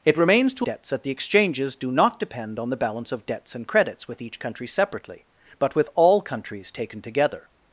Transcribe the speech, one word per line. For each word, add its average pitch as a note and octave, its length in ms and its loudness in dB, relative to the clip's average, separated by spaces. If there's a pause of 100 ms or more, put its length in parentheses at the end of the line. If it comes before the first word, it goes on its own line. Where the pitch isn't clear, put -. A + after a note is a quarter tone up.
It D3+ 140 4
remains A3+ 380 4
to - 120 -4
debts - 280 -4
that C3+ 140 -4
the C3+ 80 -4
exchanges C#3 640 0
do B2+ 160 -4
not F3+ 280 2
depend A2 400 -8
on A#2+ 120 -4
the C3+ 60 -2
balance A#2 340 -4
of B2 160 -8
debts - 280 -6
and A#2 120 -10
credits - 400 0
with A#2+ 140 -12
each A#2 180 -12
country A#2+ 280 -8
separately, - 600 -2 (320)
but C#3 160 0
with D3+ 200 2
all F3+ 280 6
countries G#2 480 -8
taken A2 320 -10
together. A#2+ 460 -2 (240)